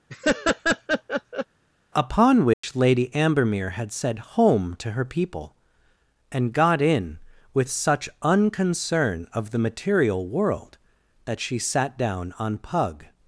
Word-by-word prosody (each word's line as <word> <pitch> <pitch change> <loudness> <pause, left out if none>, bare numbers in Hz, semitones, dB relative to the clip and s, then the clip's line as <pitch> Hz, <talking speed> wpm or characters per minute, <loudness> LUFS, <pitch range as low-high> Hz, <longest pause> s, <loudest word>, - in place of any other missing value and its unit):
Upon 245 +2 +5
which 115 +1 0
Lady 125 -1 +3
Ambermere 125 -12 +1
had 110 +1 -7
said 120 -2 -3
"Home" 110 - +2
to 110 +4 -7
her 130 +4 -2
people, 120 - -6 0.7
and 125 -4 -2
got 165 +1 +4
in 140 - +1 0.3
with 135 -1 +1
such 145 +1 0
unconcern 170 - +1
of 110 -2 -5
the 120 - -3
material 115 - +1
world 90 - -3 0.5
that - - -5
she 125 - -3
sat 130 +4 -1
down 90 -8 -4
on 110 -1 -4
Pug. 90 - -3
125 Hz, 115 wpm, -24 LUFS, 105-160 Hz, 0.7 s, Upon